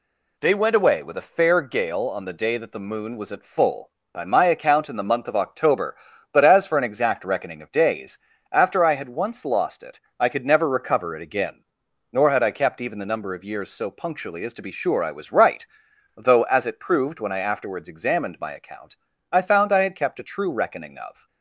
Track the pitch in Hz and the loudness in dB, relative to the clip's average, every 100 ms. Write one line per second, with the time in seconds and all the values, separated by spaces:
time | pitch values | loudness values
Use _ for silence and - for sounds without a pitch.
0 | _ _ _ _ 156 202 220 220 180 87 | _ _ _ _ 0 2 2 4 4 2
1 | 71 85 - - 165 175 135 117 87 87 | -4 -10 -8 0 4 4 0 -2 -2 -2
2 | 123 101 92 85 110 117 110 110 98 110 | -4 -6 -8 -4 -2 -2 -6 -10 -8 -8
3 | 110 120 101 101 - - 113 57 - _ | -8 -8 -10 -10 -8 0 0 0 -14 _
4 | _ 90 87 131 180 160 156 147 151 113 | _ -12 0 2 4 2 2 2 0 -8
5 | 101 120 - 104 92 - 160 131 76 - | -2 -2 0 -2 -2 0 2 2 -2 -8
6 | - - _ 147 143 196 190 151 120 104 | -20 -20 _ 6 8 6 4 -2 -2 -2
7 | 117 101 92 92 90 80 76 147 160 78 | -2 -2 -2 -4 -4 -16 -4 2 2 0
8 | 65 - _ _ _ 139 180 196 160 139 | -8 -14 _ _ _ 2 2 2 2 0
9 | 131 123 208 233 143 110 80 - 64 - | -6 -6 -6 -6 -2 0 0 -6 -14 -20
10 | _ _ 123 - 127 151 156 131 - 135 | _ _ 0 0 2 2 4 -2 0 -2
11 | 87 80 80 101 87 - _ _ _ _ | -2 -10 -6 -4 -4 -6 _ _ _ _
12 | _ 123 147 135 110 - 135 - 120 104 | _ 2 2 4 0 0 -2 -2 -10 -8
13 | 101 110 98 92 98 104 95 - 104 - | -6 -6 -6 -10 -8 -8 -6 -6 -8 -6
14 | 170 151 101 85 110 - 95 - 180 120 | -10 -8 -10 -8 -10 -10 -12 -6 -2 0
15 | 82 71 78 139 226 - - _ _ _ | -2 -6 -2 4 4 2 -20 _ _ _
16 | _ - 113 123 117 131 120 - - 165 | _ -2 4 4 6 0 0 -8 -2 0
17 | 135 165 104 95 101 104 104 92 87 80 | 0 -4 -6 -2 -2 -4 -6 -10 -10 -6
18 | 113 170 113 80 78 71 - - 78 - | -2 -2 -4 -8 -12 -12 -16 -20 -20 -20
19 | _ _ _ 180 185 202 202 196 190 185 | _ _ _ -2 2 2 4 2 2 -2
20 | 139 - - - 196 117 87 90 76 67 | -6 -6 -12 -6 -4 -2 -4 -6 -16 -14
21 | 50 - _ _ | -16 -16 _ _